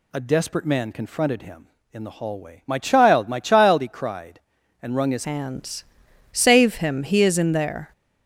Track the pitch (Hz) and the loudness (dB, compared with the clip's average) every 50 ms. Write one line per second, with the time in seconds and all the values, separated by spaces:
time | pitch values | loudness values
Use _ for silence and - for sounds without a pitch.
0 | _ _ - 139 123 120 147 160 165 - - 170 - 151 143 131 117 107 - - | _ _ -12 -12 -4 -2 -2 -2 -2 -2 -6 -6 -2 -2 -2 -2 -2 -6 -8 -10
1 | 110 - - - 156 143 127 101 92 90 87 82 - _ _ _ _ _ - 113 | -10 -10 -4 -4 -2 -2 -4 -6 -10 -18 -18 -20 -20 _ _ _ _ _ -14 -14
2 | 110 104 - - 120 107 104 98 90 85 82 _ _ - 135 135 - - - 262 | -14 -14 -12 -12 -10 -10 -10 -10 -14 -18 -20 _ _ -8 -8 -6 -2 2 4 6
3 | 247 220 170 123 104 104 123 127 - - 220 214 214 202 175 151 131 117 - - | 6 6 6 4 2 -4 -8 -8 0 2 4 6 6 6 4 2 0 -6 -10 -10
4 | 139 117 101 90 82 85 87 - _ _ _ _ _ _ _ _ - 120 123 135 | -8 -8 -8 -10 -14 -18 -20 -20 _ _ _ _ _ _ _ _ -10 -6 -4 -2
5 | 135 135 127 117 - 151 147 147 139 135 131 - - - - - _ _ _ _ | 0 -2 -2 -4 -6 -8 -8 -8 -8 -10 -12 -12 -12 -14 -14 -16 _ _ _ _
6 | _ _ _ _ _ _ - - - 247 240 254 247 220 - - 170 156 135 135 | _ _ _ _ _ _ -6 0 4 6 6 6 6 4 0 -2 -4 -4 -4 -4
7 | 139 143 190 208 202 190 170 175 170 165 160 156 151 147 - - 156 _ _ _ | -4 0 2 2 4 4 2 2 0 0 0 0 -2 -4 -6 -12 -14 _ _ _
8 | _ _ _ _ _ | _ _ _ _ _